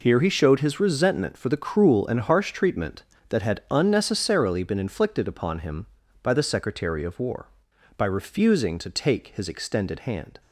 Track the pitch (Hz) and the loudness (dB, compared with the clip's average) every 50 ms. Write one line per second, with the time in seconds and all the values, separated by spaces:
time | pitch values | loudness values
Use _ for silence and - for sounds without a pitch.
0 | - 123 120 120 156 196 - - 156 135 139 135 151 147 143 - 202 202 156 131 | 4 4 4 6 4 2 2 4 6 6 6 4 4 -2 0 0 0 0 2 2
1 | 170 196 - - 95 73 - - - 127 151 - - - - 208 208 170 120 101 | 2 0 2 0 -4 -6 -8 -6 -4 -4 -4 -4 -4 -2 2 6 6 6 6 4
2 | 101 - 117 120 104 - 160 190 202 - - - 202 180 - - 82 71 65 - | 2 0 -2 -2 2 2 0 0 0 -4 -4 -2 -2 -2 0 -2 -6 -8 -10 -14
3 | _ _ _ _ _ _ - 113 101 110 101 - _ _ 131 139 170 208 208 208 | _ _ _ _ _ _ -4 -2 0 -2 -4 -4 _ _ 0 2 2 4 2 2
4 | 202 - 214 - - - 214 180 123 92 87 90 92 - 107 98 95 98 - - | 0 -2 -4 -4 0 0 2 2 2 0 0 -2 -2 -2 -4 -4 -4 -6 -2 -2
5 | 214 208 - - 101 92 85 - - 85 80 82 80 85 76 80 - - _ _ | -2 -2 0 -4 -4 -4 -6 -6 -6 -6 -6 -6 -6 -8 -8 -8 -10 -12 _ _
6 | _ _ _ _ - 131 127 143 143 - - 104 - 110 - - 98 85 80 76 | _ _ _ _ -4 0 0 0 0 -2 -4 -4 -4 -6 -8 -4 -6 -4 -4 -4
7 | 78 87 - - 127 127 - - - _ _ _ _ _ _ _ _ _ _ - | -6 -8 -6 -6 -8 -8 -8 -10 -14 _ _ _ _ _ _ _ _ _ _ -4
8 | 107 98 95 98 - - - - 214 226 214 165 113 87 82 87 - 92 - - | -2 -2 -2 -4 -6 -6 -2 2 4 4 4 4 2 -2 -4 -6 -8 -10 -10 -2
9 | - 156 123 - - - - - 98 87 - - - - - 110 98 92 - - | 0 0 0 0 -2 -10 -10 -8 -8 -8 -8 -10 -8 -4 -2 -2 -2 -2 -6 -6
10 | - 131 110 80 - - - - _ _ | -6 -6 -6 -6 -8 -12 -18 -20 _ _